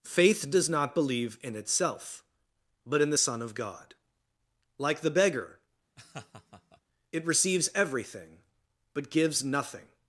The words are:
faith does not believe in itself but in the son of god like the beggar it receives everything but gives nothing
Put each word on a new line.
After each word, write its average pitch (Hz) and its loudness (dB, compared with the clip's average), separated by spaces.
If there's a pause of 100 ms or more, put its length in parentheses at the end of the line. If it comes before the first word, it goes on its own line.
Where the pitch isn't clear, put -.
faith 185 4
does 170 2
not 147 0
believe 120 0
in 120 -8
itself - -4 (640)
but 147 2
in 147 4
the 147 2
son 123 0
of 117 -8
god 107 -10 (800)
like 147 -2
the 156 0
beggar 147 0 (1500)
it 160 -4
receives 180 2
everything 113 -2 (540)
but 143 -6
gives 156 2
nothing 135 -2 (240)